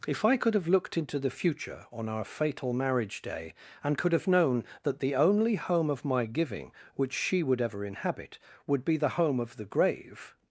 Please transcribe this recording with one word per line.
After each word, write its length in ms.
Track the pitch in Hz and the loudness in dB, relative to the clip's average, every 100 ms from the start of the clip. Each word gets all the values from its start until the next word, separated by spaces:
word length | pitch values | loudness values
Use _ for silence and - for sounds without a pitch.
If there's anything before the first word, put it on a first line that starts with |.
| - | -4
If 180 | 143 | 2
I 100 | 220 | 2
could 200 | 262 233 | 4 2
have 120 | 208 165 | 0 4
looked 300 | 185 - 165 | 2 2 -4
into 220 | 151 143 | -2 -2
the 100 | 135 | -4
future 560 | - 90 - - 73 - | 0 -2 -2 -8 -12 -12
on 180 | 113 110 | -6 -4
our 140 | 110 | -4
fatal 500 | 107 - 156 - 127 | -6 -2 -4 -2 -2
marriage 480 | 123 135 127 104 - | 0 2 0 0 -6
day, 320 | - 82 82 - - - | -8 -8 -10 -14 -20 -6
and 160 | 143 147 | -2 0
could 140 | 175 | 2
have 140 | 165 - | 0 4
known 360 | 180 151 123 - - | 4 4 2 -2 -4
that 180 | 147 135 | -4 -2
the 140 | 135 | 0
only 420 | 135 165 208 226 | 4 4 4 2
home 360 | 208 - 175 156 | 0 0 0 2
of 120 | 139 | -2
my 220 | 147 127 | 0 0
giving 460 | 113 123 151 92 65 - - | 0 -2 -2 -4 -10 -16 -12
which 180 | - 135 | -2 -2
she 300 | - - 185 | -2 0 0
would 180 | 143 123 | 2 2
ever 240 | 117 101 | 0 -2
inhabit, 540 | 101 95 185 - 73 - - - | -6 -4 -4 -4 -10 -18 -20 -16
would 180 | - 143 | -2 0
be 140 | 131 160 | 2 2
the 120 | 139 | 2
home 300 | - 165 127 | 2 2 2
of 180 | 117 - | -2 -6
the 80 | |
grave! 680 | 104 147 185 - - 101 - _ _ | -2 2 2 2 -10 -16 -18 _ _